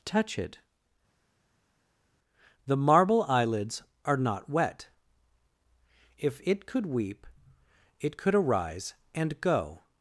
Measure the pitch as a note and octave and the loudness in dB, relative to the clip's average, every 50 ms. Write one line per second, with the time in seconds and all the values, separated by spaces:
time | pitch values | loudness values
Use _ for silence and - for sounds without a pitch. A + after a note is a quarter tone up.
0 | _ - - A3 A3 - - - F2+ - - - _ _ _ _ _ _ _ _ | _ -2 -2 -2 -2 0 -4 -8 -8 -8 -10 -18 _ _ _ _ _ _ _ _
1 | _ _ _ _ _ _ _ _ _ _ _ _ _ _ _ _ _ _ _ _ | _ _ _ _ _ _ _ _ _ _ _ _ _ _ _ _ _ _ _ _
2 | _ _ _ _ _ _ _ _ _ - _ _ _ C3 C#3 C#3 C#3 D3 D3+ E3+ | _ _ _ _ _ _ _ _ _ -20 _ _ _ -2 0 2 4 6 6 6
3 | F#3 F#3+ A3+ A3+ G3+ C#3+ C3 B2 A#2+ A#2 A2+ G#2 G#2 A2 - - - _ _ _ | 6 6 2 2 2 2 2 2 4 2 0 -2 -4 -6 -10 -14 -16 _ _ _
4 | _ - C#3+ C3 B2+ A#2+ G2+ F#2+ - - C#3+ E3 D#3+ G#2 - - - _ _ _ | _ -2 0 0 0 0 -2 -4 -6 -4 0 0 0 0 -4 -10 -20 _ _ _
5 | _ _ _ _ _ _ _ _ _ _ _ _ _ _ _ _ _ _ _ _ | _ _ _ _ _ _ _ _ _ _ _ _ _ _ _ _ _ _ _ _
6 | _ _ _ - D3 C#3+ B2+ - - F3+ G3+ G3 - - - C4 G#3+ E3 C3 A#2+ | _ _ _ -4 -4 -4 -4 -2 -4 -4 -4 -4 -4 -6 -4 -4 -4 -2 -2 -2
7 | G#2+ F#2+ G#2 _ - - - - _ - - _ _ _ _ _ _ _ _ _ | -2 -4 -6 _ -18 -20 -20 -20 _ -20 -20 _ _ _ _ _ _ _ _ _
8 | - D3 - - - G3 G3 G#3 F#3 C3+ A2+ F#2+ F2 D#2+ D#2+ - - - - _ | -6 -6 -6 -2 -2 2 2 2 2 2 2 0 0 -4 -8 -10 -12 -14 -16 _
9 | _ _ - D#3+ D#3+ D#3+ D3+ _ - F#3 D#3+ A2+ D#2+ D2 D#2+ - _ _ _ _ | _ _ -6 -4 -4 -4 -6 _ 0 2 2 2 0 -4 -12 -18 _ _ _ _